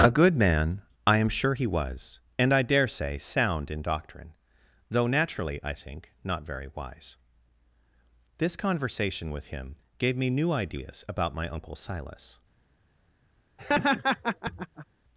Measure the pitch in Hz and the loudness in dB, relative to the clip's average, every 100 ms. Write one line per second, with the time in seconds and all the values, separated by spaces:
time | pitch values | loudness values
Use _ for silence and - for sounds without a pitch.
0 | - 123 180 151 98 78 78 95 - _ | 6 8 6 8 4 6 2 -2 -8 _
1 | 104 107 110 - 135 131 120 85 67 64 | 4 4 4 2 0 0 0 0 -2 -8
2 | - - _ - 127 135 127 139 131 - | -12 -14 _ 0 4 4 4 4 2 0
3 | 71 71 - 139 113 80 71 78 78 78 | -4 -2 -2 0 2 0 -2 -4 -2 -4
4 | - 71 73 - _ _ _ _ _ 117 | -6 -18 -18 -20 _ _ _ _ _ 0
5 | 120 139 160 - 80 73 73 71 - 76 | 2 0 0 -2 -4 -4 -6 -8 -10 -14
6 | - _ 98 82 78 67 67 76 65 - | -16 _ -6 -6 -6 -10 -8 -10 -12 -12
7 | - - _ _ _ _ _ _ _ _ | -16 -16 _ _ _ _ _ _ _ _
8 | _ _ _ - 170 - 196 170 131 - | _ _ _ -2 -2 0 0 0 -2 -2
9 | 101 - 82 73 - 69 67 67 _ _ | -2 -2 -4 -6 -6 -10 -10 -14 _ _
10 | 123 127 131 127 170 143 92 69 64 - | -2 0 0 0 0 0 -2 -6 -8 -10
11 | - 90 85 76 85 80 78 78 - 90 | -8 -2 -2 -2 -6 -6 -8 -10 -8 -8
12 | 67 - - - _ _ _ _ _ _ | -8 -14 -18 -20 _ _ _ _ _ _
13 | _ _ _ _ _ _ - 285 277 254 | _ _ _ _ _ _ 0 2 2 2
14 | 277 - 240 - 165 - 180 - - _ | 0 -2 -4 -4 -10 -10 -14 -14 -20 _
15 | _ | _